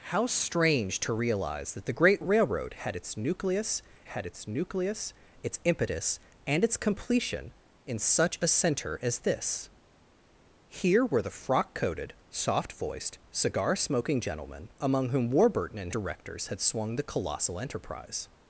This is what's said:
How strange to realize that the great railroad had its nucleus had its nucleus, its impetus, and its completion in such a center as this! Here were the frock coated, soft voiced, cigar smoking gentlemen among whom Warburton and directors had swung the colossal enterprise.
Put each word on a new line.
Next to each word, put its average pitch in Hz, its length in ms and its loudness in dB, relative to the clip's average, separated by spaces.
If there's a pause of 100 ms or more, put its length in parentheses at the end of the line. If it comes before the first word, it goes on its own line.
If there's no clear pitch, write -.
How 202 200 2
strange 156 760 2
to - 120 0
realize 95 600 0
that - 120 -10
the 135 80 -2
great 180 280 6
railroad 151 580 2
had 98 180 -4
its - 180 -8
nucleus 107 680 -2 (280)
had 98 180 -6
its - 180 -12
nucleus, 180 680 -2 (300)
its - 220 -4
impetus, 110 560 0 (260)
and 151 160 2
its 226 140 2
completion 208 760 0 (320)
in 120 140 -4
such - 420 2
a 165 80 2
center 156 540 0
as 123 180 -2
this! - 480 -2 (1000)
Here 196 360 4
were 143 180 4
the - 80 -4
frock - 440 0
coated, 82 400 -2 (160)
soft - 420 0
voiced, - 460 -6 (120)
cigar 113 460 0
smoking 131 440 0
gentlemen 76 500 -8 (100)
among 135 280 2
whom 120 240 2
Warburton 135 460 4
and 90 160 -6
directors 85 580 -6
had 104 120 -6
swung 110 360 -2
the 143 80 -2
colossal 87 560 -2
enterprise. - 680 -8 (220)